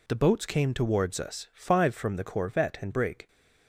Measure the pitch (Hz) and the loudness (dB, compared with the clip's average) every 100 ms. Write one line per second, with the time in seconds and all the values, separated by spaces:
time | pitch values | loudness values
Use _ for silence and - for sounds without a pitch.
0 | - 117 151 226 - 151 139 123 117 107 | -4 2 4 4 0 0 0 0 2 2
1 | 92 - - - - - - 180 160 - | 2 -2 -8 -10 -14 -18 2 4 4 0
2 | 110 95 - 104 92 - - - 98 127 | -4 -4 -4 -4 -2 0 -2 -4 -6 -2
3 | 104 - - _ _ _ | -2 -4 -20 _ _ _